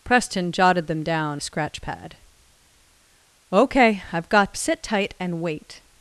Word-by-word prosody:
Preston 200 -8 +1
jotted 180 -2 +3
them 160 -2 -4
down 155 -3 -3
a - - -9
scratch 150 0 -6
pad. - - -12 1.4
"Okay, 225 -2 +5
I've 165 0 -5
got 205 -2 +4
sit 325 0 -2
tight 205 -2 -2
and 175 -2 -5
wait." 160 -3 -8
180 Hz, 140 wpm, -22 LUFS, 165-210 Hz, 1.4 s, Okay